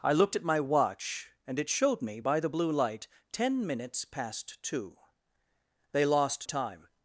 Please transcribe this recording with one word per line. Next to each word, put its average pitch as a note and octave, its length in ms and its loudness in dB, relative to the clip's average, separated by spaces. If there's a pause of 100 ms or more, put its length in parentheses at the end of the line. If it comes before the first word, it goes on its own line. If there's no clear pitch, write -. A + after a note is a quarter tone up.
I C#3 100 4
looked F3+ 220 4
at G3 80 -2
my D#3+ 160 2
watch, C3+ 720 0 (140)
and C3 140 -4
it D3+ 100 -4
showed C4+ 320 2
me, G#2+ 180 -6
by C3+ 220 2
the D#3 100 0
blue D#3+ 220 0
light, A#2+ 360 0 (240)
ten B3+ 340 0
minutes B2 380 -4
past - 580 -8
two. G#2 340 -6 (960)
They C#3+ 140 4
lost C#3+ 420 2
time. G#2 440 -6 (180)